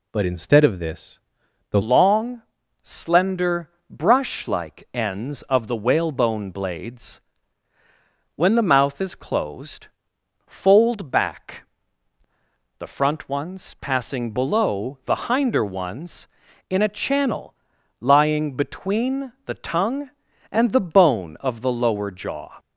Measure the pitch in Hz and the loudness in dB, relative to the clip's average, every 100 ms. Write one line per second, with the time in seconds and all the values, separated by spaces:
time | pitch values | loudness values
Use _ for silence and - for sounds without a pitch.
0 | _ 107 92 90 - 147 143 92 82 82 | _ -2 -2 -4 4 6 6 2 -6 -8
1 | - - _ _ _ _ _ 104 110 127 | -14 -20 _ _ _ _ _ 0 4 4
2 | 190 214 233 240 _ _ _ _ - - | 4 2 -2 -12 _ _ _ _ -18 -14
3 | - 170 190 180 180 175 165 _ _ 120 | 2 2 2 -2 -2 -2 -6 _ _ -2
4 | 170 254 269 - - 95 80 - - 127 | 4 4 2 -8 -2 -2 -2 -14 -8 -4
5 | 110 95 127 143 - 131 110 117 107 151 | -4 -4 -6 -8 -2 -2 0 -2 0 0
6 | 165 131 117 110 98 95 95 85 101 123 | 0 0 0 0 -6 -6 -6 -6 -10 -12
7 | - - _ _ _ _ _ _ _ _ | -18 -18 _ _ _ _ _ _ _ _
8 | _ _ _ - 180 226 202 139 143 - | _ _ _ 0 2 2 4 4 4 -2
9 | 95 - - 107 76 76 151 - - _ | -8 -8 -4 -4 -2 -10 -16 -18 -20 _
10 | _ _ _ _ _ - 190 202 233 214 | _ _ _ _ _ -2 6 6 6 -2
11 | 147 127 90 - - - _ _ _ _ | -2 0 0 -6 -18 -20 _ _ _ _
12 | _ _ _ _ _ _ _ _ 87 - | _ _ _ _ _ _ _ _ -14 -2
13 | 139 156 - 139 165 190 - - - 131 | -2 -2 -6 -6 -6 -12 -16 -14 -4 -4
14 | - 131 117 110 131 214 190 101 117 143 | -2 -4 -4 -2 0 0 0 -2 -6 -8
15 | - 113 - 262 269 143 104 95 90 110 | -4 -4 0 0 0 0 -2 -4 -6 -8
16 | 175 - - _ _ _ _ 185 208 - | -12 -14 -18 _ _ _ _ -2 -2 -4
17 | - 277 277 - - _ _ _ _ _ | -4 -2 0 -4 -10 _ _ _ _ _
18 | 123 143 151 151 151 127 139 - 185 208 | 4 6 6 0 -2 -4 -6 -6 -4 -2
19 | 254 269 269 _ - 117 - 170 208 277 | -2 -4 -8 _ -12 -10 -4 -2 -2 -4
20 | 277 _ _ _ _ 220 233 226 180 196 | -8 _ _ _ _ 0 2 2 4 6
21 | 165 110 85 78 135 117 127 120 120 104 | 6 4 -4 -4 -4 -2 -2 0 0 0
22 | 101 90 95 76 73 - _ | -4 -6 -8 -8 -10 -18 _